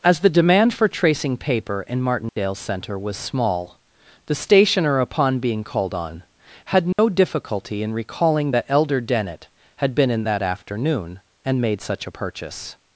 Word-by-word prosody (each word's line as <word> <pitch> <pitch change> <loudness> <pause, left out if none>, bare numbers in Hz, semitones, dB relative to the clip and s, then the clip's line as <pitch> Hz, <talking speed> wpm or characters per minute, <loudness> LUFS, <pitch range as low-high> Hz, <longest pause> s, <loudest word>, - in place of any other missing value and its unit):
As 175 -2 +5
the 200 - +6
demand 180 +8 +6
for 220 - +3
tracing 150 -9 +1
paper 110 -7 -3
in 125 +5 -4
Martindale 115 -6 -2
Center 100 0 -6
was 100 +1 -6
small, 90 -8 -3 0.5
the - - -1
stationer 185 -4 +5
upon 130 +1 +1
being 120 -4 -2
called 95 -2 -3
on, 85 -1 -7 0.4
had 185 -2 +2
no 210 +5 +3
difficulty 125 - -1
in 110 +1 -4
recalling 145 +5 0
that 120 -1 +1
Elder 140 -1 +2
Dennett 110 - -3 0.3
had 135 -3 -2
been 140 -3 +4
in 115 -2 -1
that 105 -2 -1
afternoon 100 - -3 0.3
and 130 -1 0
made 105 -4 -1
such - - -6
a - - -10
purchase. - - -9
125 Hz, 160 wpm, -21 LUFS, 105-155 Hz, 0.5 s, the